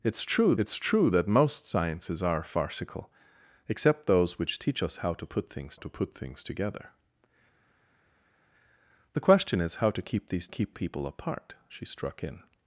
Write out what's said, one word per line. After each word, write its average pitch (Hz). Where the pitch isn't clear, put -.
It's 110
true 214
it's -
true 196
that 87
most 135
sciences 85
are 82
farcical -
except -
those 90
which -
teach -
us -
how -
to -
put -
things -
to -
put -
things -
together." -
"The 156
question 185
is 82
how 110
to 98
keep -
these 90
keep -
people 80
apart," -
she -
struck -
in. 80